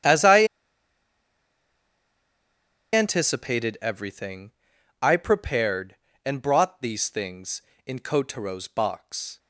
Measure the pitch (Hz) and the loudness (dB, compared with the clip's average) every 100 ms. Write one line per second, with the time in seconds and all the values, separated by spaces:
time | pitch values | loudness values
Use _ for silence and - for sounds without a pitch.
0 | - 156 196 202 214 _ _ _ _ _ | 4 6 6 6 4 _ _ _ _ _
1 | _ _ _ _ _ _ _ _ _ _ | _ _ _ _ _ _ _ _ _ _
2 | _ _ _ _ _ _ _ _ _ 220 | _ _ _ _ _ _ _ _ _ 0
3 | 214 180 151 131 - 120 113 107 113 98 | 2 0 -2 -4 -2 -2 -2 -4 -8 -6
4 | 101 - 98 95 101 _ _ _ _ _ | -10 -10 -12 -12 -16 _ _ _ _ _
5 | 131 175 - 202 - 127 110 95 95 _ | 2 2 2 -2 0 -2 0 -2 -8 _
6 | _ _ 139 139 143 143 185 _ 120 107 | _ _ -8 -4 0 2 2 _ -8 -6
7 | - 110 95 92 95 - _ _ - 127 | -6 -6 -8 -10 -14 -14 _ _ -12 -12
8 | - 147 135 127 101 92 - - 107 90 | -4 -2 -2 -8 -8 -8 -8 -2 -2 -4
9 | _ - - - | _ -14 -14 -16